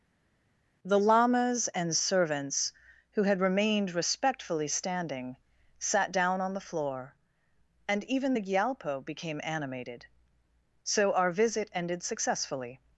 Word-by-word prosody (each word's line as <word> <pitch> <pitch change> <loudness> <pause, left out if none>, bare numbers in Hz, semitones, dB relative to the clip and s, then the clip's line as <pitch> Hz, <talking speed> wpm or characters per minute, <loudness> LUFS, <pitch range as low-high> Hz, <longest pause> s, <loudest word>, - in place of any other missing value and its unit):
The 200 +2 +4
lamas 240 +3 +5
and 170 -3 -1
servants, 150 -7 +2 0.4
who 215 - +1
had 200 -1 +2
remained 200 0 +2
respectfully 170 - 0
standing, 145 -7 -4 0.4
sat - - +2
down 185 0 +1
on 190 +1 -3
the 195 -1 -8
floor, 140 -5 -6 0.7
and 205 0 0
even 265 +2 0
the 240 -3 +1
Gyalpo 190 - -2
became 155 -1 -7
animated. 130 -6 -7 0.8
So 200 -2 +3
our 180 -1 +3
visit 215 +1 +1
ended 175 -1 -4
successfully. 145 - -3
185 Hz, 115 wpm, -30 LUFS, 150-210 Hz, 0.8 s, lamas